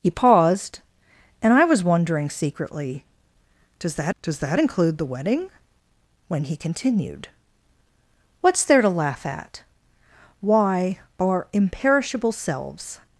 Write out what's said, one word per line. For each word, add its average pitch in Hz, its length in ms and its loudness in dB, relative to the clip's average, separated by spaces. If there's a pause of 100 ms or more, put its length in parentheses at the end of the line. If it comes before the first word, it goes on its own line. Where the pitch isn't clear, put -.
He 185 80 0
paused, 185 680 2 (640)
and 226 100 4
I 277 100 6
was 302 200 2
wondering 165 480 0
secretly, 143 720 -8 (720)
"Does 170 180 -6
that 151 240 -4
does 160 200 -6
that 156 220 -2
include 165 400 0
the 160 60 -4
wedding?" 196 440 -4 (800)
when 156 160 -4
he 147 120 -6
continued: 165 760 -4 (1120)
"What's 359 220 2
there 294 200 4
to 202 60 4
laugh 151 360 -2
at?" - 380 -12 (760)
"Why, 190 580 2 (200)
our 185 320 0
imperishable 233 800 0
selves! - 680 -10 (200)